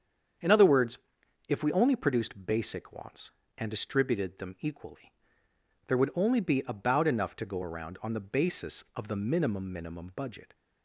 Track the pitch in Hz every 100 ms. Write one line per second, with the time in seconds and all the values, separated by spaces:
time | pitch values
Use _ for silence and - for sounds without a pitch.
0 | _ _ _ _ 170 214 190 135 120 -
1 | _ _ _ _ - 143 151 180 254 247
2 | 151 123 110 101 92 110 - 92 - -
3 | - - - _ _ - 110 104 - 135
4 | 131 104 92 90 92 - 151 151 80 76
5 | - _ _ _ _ _ _ _ - 127
6 | 135 - 214 254 170 131 - 104 123 135
7 | 160 117 92 - 95 95 87 82 82 92
8 | 110 113 98 131 175 - 82 - - -
9 | 104 101 104 170 143 101 95 90 85 85
10 | 90 - 135 101 - _ _ _